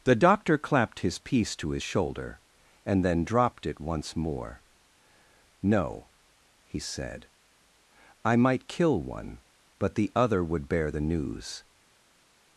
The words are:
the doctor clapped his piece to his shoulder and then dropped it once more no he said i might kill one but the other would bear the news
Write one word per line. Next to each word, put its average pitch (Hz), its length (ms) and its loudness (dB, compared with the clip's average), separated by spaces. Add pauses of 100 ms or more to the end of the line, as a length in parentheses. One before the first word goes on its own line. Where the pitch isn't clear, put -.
the 127 120 6
doctor 170 420 4
clapped - 440 0
his - 180 -2
piece - 380 0
to 78 140 -4
his 69 120 -4
shoulder 65 600 -4 (460)
and 98 180 2
then 85 200 2
dropped 117 420 0
it 73 140 -6
once 76 340 -6
more 67 480 -6 (960)
no 90 480 0 (540)
he - 160 -10
said - 480 -10 (960)
i 117 120 2
might 127 320 2
kill 147 340 2
one 55 380 -10 (400)
but 98 160 0
the 107 180 0
other 107 300 2
would 78 240 -2
bear 78 240 0
the 76 100 -4
news 76 640 -4 (920)